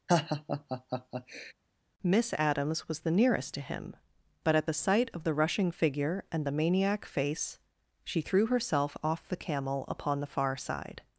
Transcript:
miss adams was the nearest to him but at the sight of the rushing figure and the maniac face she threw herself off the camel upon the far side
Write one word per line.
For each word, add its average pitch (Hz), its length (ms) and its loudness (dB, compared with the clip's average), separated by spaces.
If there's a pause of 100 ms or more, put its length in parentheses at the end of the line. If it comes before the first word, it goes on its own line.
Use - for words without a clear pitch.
(2000)
miss 190 320 2
adams 151 520 0
was 156 140 -6
the 160 100 -2
nearest 208 440 2
to 143 60 -6
him - 360 -8 (480)
but 156 100 4
at 156 120 2
the 160 80 0
sight 208 420 2
of 160 80 -8
the 156 120 0
rushing 165 360 2
figure 151 640 0
and 156 120 0
the 139 60 0
maniac 185 540 2
face - 540 -4 (440)
she - 180 -2
threw 190 280 4
herself 190 580 0
off 156 240 -2
the 175 80 -4
camel 139 520 -2
upon 143 320 -2
the 143 60 -2
far 135 300 0
side - 460 -8 (160)